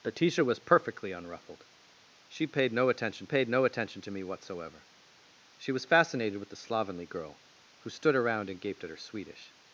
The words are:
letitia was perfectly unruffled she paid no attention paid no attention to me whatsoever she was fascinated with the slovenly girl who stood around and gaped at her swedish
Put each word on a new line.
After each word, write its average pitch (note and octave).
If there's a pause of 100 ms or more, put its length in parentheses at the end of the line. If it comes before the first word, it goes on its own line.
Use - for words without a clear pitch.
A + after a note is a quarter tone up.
letitia E3
was A#2+
perfectly -
unruffled F2 (600)
she -
paid C3
no B2+
attention G#2+
paid C3
no B2+
attention A2
to G2+
me G2
whatsoever F2 (720)
she -
was C3
fascinated C3
with G2+
the G2
slovenly G2
girl D#2+ (400)
who -
stood D3+
around A2+
and F#2
gaped G2+
at E2+
her D#2+
swedish - (180)